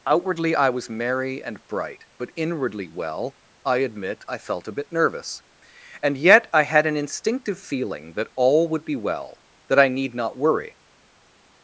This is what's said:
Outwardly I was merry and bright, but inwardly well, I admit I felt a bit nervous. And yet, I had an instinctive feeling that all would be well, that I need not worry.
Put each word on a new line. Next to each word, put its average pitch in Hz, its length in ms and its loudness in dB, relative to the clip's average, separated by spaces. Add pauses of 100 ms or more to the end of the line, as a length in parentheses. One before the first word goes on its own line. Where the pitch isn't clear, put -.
Outwardly 165 500 0
I 139 160 4
was 123 180 -6
merry 131 540 -4
and 110 240 -12
bright, 82 400 -8 (100)
but 123 180 -8
inwardly 131 540 -4
well, 85 480 -6 (260)
I 127 140 0
admit 107 480 -4
I 127 120 -6
felt 92 280 -6
a 110 60 -8
bit 123 200 -8
nervous. 135 500 -2 (600)
And 143 140 2
yet, 185 380 6
I 156 80 6
had 151 240 4
an 151 100 0
instinctive 190 640 -4
feeling 82 540 -6
that 107 200 -4
all 143 340 4
would 156 180 -4
be 151 100 -2
well, 82 480 -4 (240)
that 135 120 6
I 135 100 6
need 131 240 -4
not 120 240 -4
worry. 127 400 0 (840)